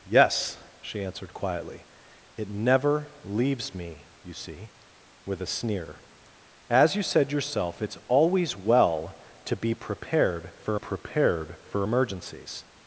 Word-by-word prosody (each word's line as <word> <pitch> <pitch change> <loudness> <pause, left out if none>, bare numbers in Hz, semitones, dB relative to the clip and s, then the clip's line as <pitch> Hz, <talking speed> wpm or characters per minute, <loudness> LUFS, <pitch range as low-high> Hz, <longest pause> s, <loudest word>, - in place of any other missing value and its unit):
'Yes,' - - +5 0.2
she 100 - -6
answered 95 -1 -9
quietly; - - -6 0.5
'it 110 -2 -7
never 130 +8 +2 0.2
leaves 120 +4 -1
me, 85 -5 -11 0.2
you - - -13
see,' - - -11 0.5
with 95 -1 -5
a - - -3
sneer. 100 -5 -4 0.7
'As 130 +9 +6
you 205 - 0
said 140 -6 +3
yourself, 140 -12 -2
it's 105 - -5
always 165 +5 +4
well 95 -5 +3 0.3
to - - -1
be 115 0 -1
prepared 85 -6 -1
for 110 - -2
prepared 85 -5 -1
for 100 - -2
emergencies. 110 -3 -2
110 Hz, 125 wpm, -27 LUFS, 95-135 Hz, 0.7 s, As